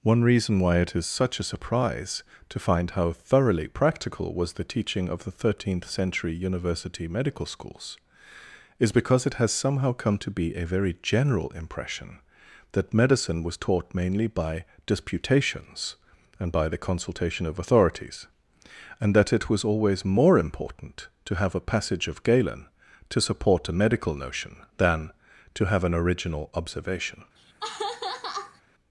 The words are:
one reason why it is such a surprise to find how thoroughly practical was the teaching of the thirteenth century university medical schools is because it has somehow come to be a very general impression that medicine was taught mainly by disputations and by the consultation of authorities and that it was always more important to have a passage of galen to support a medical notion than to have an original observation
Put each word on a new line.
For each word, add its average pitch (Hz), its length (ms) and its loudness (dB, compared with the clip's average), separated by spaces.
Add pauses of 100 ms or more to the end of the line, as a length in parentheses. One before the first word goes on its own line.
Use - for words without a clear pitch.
one 117 200 6
reason 117 360 4
why 87 200 6
it 87 160 0
is 85 100 0
such - 340 -2
a 98 60 -4
surprise - 760 -4 (260)
to - 80 -10
find 87 320 2
how 85 220 0
thoroughly 107 560 2
practical - 680 -2
was 87 200 -2
the 95 100 -6
teaching 98 440 -2
of 90 180 -6
the 98 60 -6
thirteenth 98 560 -2
century 90 460 -2
university 87 760 -4
medical 110 380 -4
schools - 540 -14 (800)
is 113 120 4
because - 360 2
it - 80 -2
has 113 180 2
somehow 135 400 0
come 104 240 0
to - 140 -6
be 85 240 -2
a 87 100 -4
very 92 380 0
general 110 460 2
impression - 680 -10 (540)
that - 240 0
medicine 113 480 4
was 85 140 -4
taught - 360 -2
mainly 92 320 0
by 82 400 -4 (220)
disputations - 1120 -2 (420)
and 87 120 -4
by 80 160 0
the 82 120 -4
consultation 87 680 -4
of 80 140 -4
authorities - 680 2 (720)
and 104 160 2
that 104 160 6
it - 200 0
was 107 120 0
always 104 400 2
more 123 360 6
important - 680 -6 (160)
to 101 100 -2
have 90 180 -2
a 90 140 -4
passage 101 400 -2
of - 160 -10
galen 101 460 2 (400)
to - 120 0
support - 480 2
a 85 40 -4
medical 101 420 2
notion - 500 -10 (120)
than 80 340 2 (420)
to 110 120 0
have 92 180 2
an 87 100 2
original 85 640 -2
observation - 680 -6 (1700)